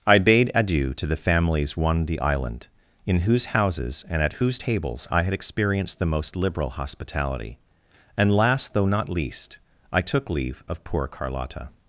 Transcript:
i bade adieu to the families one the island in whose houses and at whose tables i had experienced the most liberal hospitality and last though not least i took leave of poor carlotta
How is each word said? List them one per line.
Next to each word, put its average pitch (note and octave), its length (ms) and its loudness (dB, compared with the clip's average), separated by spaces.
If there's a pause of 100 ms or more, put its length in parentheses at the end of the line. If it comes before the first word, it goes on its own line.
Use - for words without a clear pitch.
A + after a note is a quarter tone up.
i G#2 100 8
bade A2+ 380 6
adieu D#2 400 2
to - 120 -4
the D2+ 120 0
families E2 580 2
one D#2+ 300 2
the D#2+ 160 -4
island C2 460 -2 (380)
in F2+ 160 2
whose A#2 300 0
houses E2+ 560 -2
and D#2+ 140 0
at D2+ 180 -2
whose B2 220 0
tables D#2+ 520 -4
i E2+ 140 2
had F#2+ 100 0
experienced G2 680 -2
the F#2 60 0
most D#2 300 -2
liberal E2 360 -2
hospitality C2+ 880 -6 (580)
and G2+ 180 4
last A#2+ 380 2
though G2+ 140 2
not G#2 220 0
least D#2 500 -6 (340)
i F2+ 80 2
took C3+ 280 -2
leave C2 380 -4
of - 160 -8
poor C#2+ 240 -2
carlotta C2 600 -8 (200)